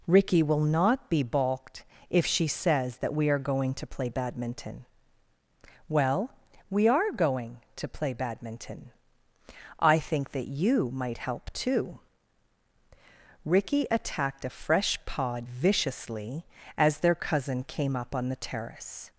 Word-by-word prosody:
Ricky 185 Hz, -2 st, +6 dB
will 150 Hz, 0 st, +2 dB
not 175 Hz, -, +3 dB
be 160 Hz, -4 st, +3 dB
balked. 130 Hz, +1 st, -2 dB, 0.3 s
If 175 Hz, -1 st, +4 dB
she 165 Hz, -, +3 dB
says 135 Hz, -6 st, +1 dB
that -, -, -3 dB
we 150 Hz, 0 st, +2 dB
are 145 Hz, 0 st, +3 dB
going 135 Hz, -1 st, -1 dB
to -, -, -8 dB
play 130 Hz, -2 st, -4 dB
badminton 125 Hz, +1 st, -6 dB, 1.1 s
well, 150 Hz, -, +2 dB, 0.4 s
we 205 Hz, +2 st, +4 dB
are 320 Hz, -, +4 dB
going 130 Hz, -, -1 dB, 0.2 s
to -, -, -6 dB
play 145 Hz, -4 st, -4 dB
badminton." 115 Hz, -2 st, -8 dB, 0.9 s
"I 160 Hz, 0 st, +7 dB
think 150 Hz, -3 st, -3 dB
that 130 Hz, -3 st, -4 dB
you 185 Hz, -, +2 dB
might 125 Hz, -3 st, -4 dB
help -, -, -6 dB
too." -, -, -1 dB, 1.4 s
Ricky 195 Hz, -, +2 dB
attacked 140 Hz, -, -1 dB
a -, -, -3 dB
fresh 160 Hz, +9 st, +1 dB
pod 120 Hz, -3 st, -4 dB
viciously 130 Hz, -, -1 dB, 0.3 s
as 150 Hz, -1 st, +4 dB
their 175 Hz, 0 st, +4 dB
cousin 135 Hz, -6 st, -2 dB
came 135 Hz, -1 st, -2 dB
up 120 Hz, +2 st, -6 dB
on 125 Hz, -1 st, -2 dB
the 130 Hz, -, -2 dB
terrace. -, -, -8 dB
140 Hz, 135 wpm, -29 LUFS, 130-165 Hz, 1.4 s, I